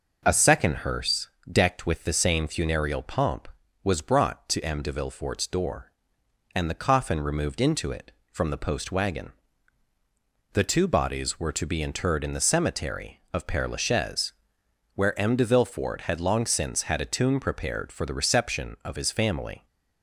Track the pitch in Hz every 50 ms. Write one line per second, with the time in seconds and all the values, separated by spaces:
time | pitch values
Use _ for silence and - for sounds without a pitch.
0 | _ _ _ _ - 95 87 - - - 156 - - 92 67 64 - 67 62 60
1 | - - - - - _ _ _ _ - 87 107 92 90 - - - 87 80 -
2 | - 87 82 - - 92 85 80 78 76 - - 85 80 80 78 76 73 73 65
3 | - - - - 139 110 - - - - - _ _ _ _ _ _ 98 95 80
4 | - - 123 139 117 71 - - _ - - 101 - 80 78 73 69 76 67 73
5 | 69 67 - - 71 67 58 - - - - 90 90 71 - - - _ _ _
6 | _ _ _ _ _ _ _ _ _ _ _ 95 85 80 82 _ - - 131 131
7 | - - 92 78 73 73 73 76 76 73 71 - 127 151 160 - - 71 62 -
8 | - - _ _ _ _ _ - 90 78 73 - - - 76 - - - 92 95
9 | 101 101 80 - 90 82 - _ _ _ _ _ _ _ _ _ _ _ _ _
10 | _ _ _ _ _ _ _ _ _ _ _ 107 98 - - 165 190 185 - 80
11 | 67 65 67 67 67 62 - - 82 78 - - 87 76 82 80 76 71 71 -
12 | - 90 80 73 69 71 71 71 - - - 170 170 107 - - - 69 52 50
13 | - - - _ _ _ - 87 - - - 73 64 62 60 - - - 123 101
14 | 62 50 - - - - _ _ _ _ _ _ _ _ _ _ _ _ _ -
15 | 98 101 - - 101 107 123 127 127 104 123 123 117 - - - 65 62 52 -
16 | - - 85 80 85 92 104 113 117 - - - 80 65 58 - - - 82 73
17 | 73 - - - 123 131 135 135 - - 76 - - 65 58 55 - - - -
18 | 85 71 67 65 - - - 123 120 - - - 64 57 55 _ _ - - -
19 | - - - - 110 110 90 69 58 55 50 - _ _ _ _ _ _ _ _